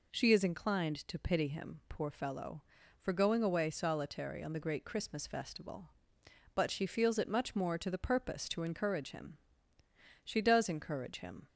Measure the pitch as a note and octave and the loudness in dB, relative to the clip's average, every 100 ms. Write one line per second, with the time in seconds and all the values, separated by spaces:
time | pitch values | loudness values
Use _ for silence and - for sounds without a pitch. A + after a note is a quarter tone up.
0 | _ - A#3 G#3+ F#3 E3 - G3 D#3+ D3+ | _ 2 6 6 4 0 0 0 0 -2
1 | - E3 - E3+ D3 D#3 - D#3 _ - | -6 -6 0 2 2 -2 -8 -12 _ -4
2 | D3 - C#3 C3+ - D3+ _ - - _ | -4 -2 -6 -4 -8 -10 _ -20 -20 _
3 | - F3+ G3+ A#3 G#3+ F3 D#3+ - E3+ D#3 | -2 4 4 4 2 2 0 0 0 0
4 | C#3+ - C#3 D#3 D#3 D#3 D#3+ D3+ - G#3+ | -2 -6 -6 -6 -4 -4 -2 -4 -2 -4
5 | - G3 - C3 C3+ - - - E3+ _ | -4 -6 -6 -8 -8 -12 -10 -12 -14 _
6 | _ _ - - - - D3 - F#3+ - | _ _ -20 -20 -6 0 0 0 -2 2
7 | A3+ A3 - A3 B3+ - F3+ E3+ F#3+ F3+ | 2 4 2 0 0 0 0 0 -2 -4
8 | - B3 - - - - E3 E3 G#3 F3+ | 0 0 0 -6 -6 -4 -4 0 0 0
9 | C3 - - D3+ _ _ _ _ _ _ | -4 -12 -14 -16 _ _ _ _ _ _
10 | - - - A3 G#3+ A#3 G#3+ D#3 - C#3+ | -20 -18 -2 2 6 6 6 -2 -4 -4
11 | B2 - F2+ F#2 D3+ | -4 -8 -10 -14 -16